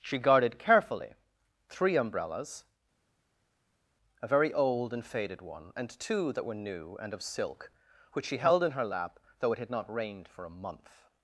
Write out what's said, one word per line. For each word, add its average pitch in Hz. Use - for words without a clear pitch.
She -
guarded 127
carefully 127
three 185
umbrellas, 101
a 113
very 143
old 123
and 120
faded 101
one, 78
and 120
two 190
that -
were 113
new 98
and 104
of 92
silk, -
which 143
she 135
held 170
in 147
her 123
lap, 90
though 117
it 117
had 120
not 107
rained 107
for 90
a 85
month. -